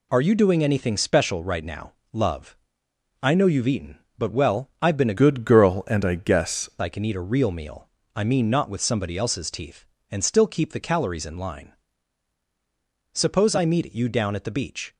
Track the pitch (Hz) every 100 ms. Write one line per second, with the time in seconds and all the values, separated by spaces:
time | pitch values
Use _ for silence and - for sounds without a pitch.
0 | _ 127 156 220 202 170 147 139 123 104
1 | - 151 - 92 90 87 80 78 82 _
2 | _ 113 101 69 - _ _ _ _ _
3 | _ _ 131 175 190 143 120 120 73 -
4 | _ _ 113 120 135 101 135 _ 165 143
5 | 120 95 143 135 113 113 98 95 - 104
6 | 95 87 101 90 82 - - - 90 98
7 | 110 95 87 131 117 85 73 57 _ _
8 | _ - 107 135 110 131 123 98 - 113
9 | 90 87 120 - 82 - 85 - _ _
10 | _ 101 - 220 214 - 156 - - 170
11 | 107 85 76 85 92 71 73 _ _ _
12 | _ _ _ _ _ _ _ _ _ _
13 | _ - 160 185 214 196 165 170 - 113
14 | 123 117 104 101 - 107 101 - -